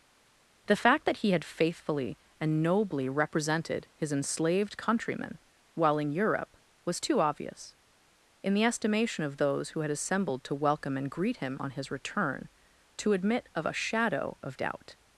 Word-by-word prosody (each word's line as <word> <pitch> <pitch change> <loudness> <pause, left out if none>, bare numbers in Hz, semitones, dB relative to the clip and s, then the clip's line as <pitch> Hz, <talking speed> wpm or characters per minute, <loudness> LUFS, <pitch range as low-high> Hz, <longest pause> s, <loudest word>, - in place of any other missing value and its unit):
The 205 - +6
fact 245 +9 +6
that - - +2
he 215 -4 +2
had 175 -4 +3
faithfully 155 -5 -1 0.2
and 155 0 +1
nobly 170 -7 +2
represented 155 +2 0
his 155 -2 -3
enslaved 165 +8 +1
countrymen, 225 +2 -2 0.4
while 155 -2 +4
in 150 -1 -1
Europe, 210 +7 0 0.3
was - - -2
too - - +2
obvious, - - -1 0.7
in 195 - +2
the 210 +2 +4
estimation 225 -5 +2
of 140 -1 -6
those 140 -1 0
who 160 - -5
had 150 -1 -1
assembled 145 -3 -1
to 150 - -4
welcome 145 -1 0
and 140 +1 -4
greet 205 - -1
him 135 -1 -5
on 140 -1 -5
his 135 +1 -7
return, 140 -2 -3 0.5
to 210 -1 +2
admit 205 +5 +1
of - - -2
a - - 0
shadow 225 0 0
of - - -10
doubt. - - -6
160 Hz, 160 wpm, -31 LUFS, 145-205 Hz, 0.7 s, The